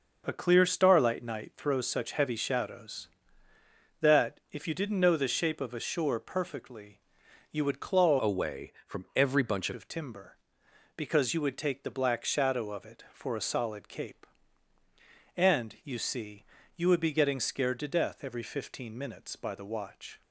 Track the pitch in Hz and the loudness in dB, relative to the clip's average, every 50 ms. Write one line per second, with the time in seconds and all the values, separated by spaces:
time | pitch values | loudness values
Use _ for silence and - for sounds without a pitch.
0 | _ _ _ _ - - 131 - - 175 180 180 185 175 - - 190 185 185 160 | _ _ _ _ -6 -6 -6 -2 2 6 6 6 6 4 4 4 6 8 8 8
1 | 127 117 117 - 123 117 113 107 113 - _ - - 147 139 131 123 - - 135 | 6 4 0 -2 -6 -8 -8 -8 -8 -12 _ -6 -2 0 0 0 -2 -2 -4 -4
2 | 117 - - - 143 127 117 104 - - 131 127 110 101 104 98 110 110 - - | -4 -4 -2 -2 -2 0 -2 -6 -2 -2 -2 -2 -2 -4 -8 -14 -14 -14 -14 -14
3 | - _ _ _ _ _ _ - _ _ _ _ _ _ _ _ _ _ _ _ | -14 _ _ _ _ _ _ -20 _ _ _ _ _ _ _ _ _ _ _ _
4 | 160 151 151 139 120 117 - _ _ _ - 147 - 170 151 151 196 202 214 190 | 6 6 6 6 6 2 -4 _ _ _ -12 -8 -6 -4 -4 -2 -2 -2 2 4
5 | 180 175 170 147 139 120 - - 170 160 151 - 143 110 123 117 - - - 175 | 4 4 4 4 0 -2 0 0 -2 -2 -2 -2 -6 -6 -6 -8 -6 -6 -4 -2
6 | 160 143 123 110 _ - - 185 180 - - 127 - - 123 110 104 104 101 _ | 0 0 0 -2 _ -4 -4 -4 -4 -4 -8 -12 -12 -12 -16 -16 -16 -16 -20 _
7 | _ _ _ _ _ - - - _ _ - 151 147 143 139 _ - - 196 185 | _ _ _ _ _ -20 -20 -20 _ _ -2 0 0 0 0 _ -4 2 4 6
8 | 180 165 147 131 110 107 98 92 85 78 69 67 71 - _ - _ _ - 95 | 6 6 6 4 4 2 2 2 0 -2 -2 -8 -10 -12 _ -20 _ _ -8 -8
9 | 92 _ _ 131 139 131 131 143 127 - 107 95 92 - - 113 - _ - 165 | -8 _ _ 2 2 4 4 0 2 2 -2 -2 -2 -4 -6 -8 -12 _ -8 -8
10 | 156 131 107 101 98 - - _ _ _ _ _ _ _ _ _ _ _ _ - | -8 -8 -10 -14 -16 -18 -20 _ _ _ _ _ _ _ _ _ _ _ _ -10
11 | 151 - - 151 131 113 - 165 147 143 131 - - 147 131 _ _ 127 110 - | -6 2 2 2 2 2 -2 -2 -2 -2 -4 -2 -4 -4 -4 _ _ -8 -4 0
12 | 131 127 120 113 - - - 151 135 135 127 123 110 104 104 98 - 107 - - | 0 0 0 0 -2 -2 0 2 2 2 0 0 -4 -4 -6 -8 -10 -12 -20 -20
13 | - - - - - 139 117 110 - - - 135 120 113 107 104 - _ - - | -20 -20 -20 -8 -6 -4 -4 -2 -4 -2 -2 -2 -2 -2 -6 -10 -14 _ -10 -10
14 | 135 110 - _ - _ _ _ _ _ _ _ _ _ _ _ _ _ _ _ | -10 -10 -10 _ -20 _ _ _ _ _ _ _ _ _ _ _ _ _ _ _
15 | - _ - _ _ _ _ - 180 190 165 131 117 110 - - _ 147 127 113 | -20 _ -20 _ _ _ _ 2 4 4 4 2 -2 -6 -12 -14 _ -8 -6 -6
16 | - - - 127 107 104 104 98 _ _ - - - _ _ - 170 180 180 160 | -4 -4 -4 -6 -6 -8 -12 -18 _ _ -20 -20 -20 _ _ 0 4 4 4 4
17 | 160 160 139 156 147 139 139 131 - - - - 127 127 127 120 147 143 139 175 | 2 0 4 4 2 2 2 -2 -4 -6 -2 0 0 0 0 -2 -4 -2 0 0
18 | 143 101 - _ - 131 113 120 113 - - 139 117 - - - 127 113 110 123 | 0 0 -2 _ -10 -6 -6 -6 -8 -4 -6 -6 -6 -6 -12 -12 -12 -10 -8 -8
19 | 139 127 95 - _ - - _ - 110 98 95 98 101 110 110 101 98 - _ | -8 -10 -10 -12 _ -14 -12 _ -6 -6 -6 -6 -8 -6 -6 -6 -6 -8 -12 _
20 | - - - _ _ _ | -16 -16 -16 _ _ _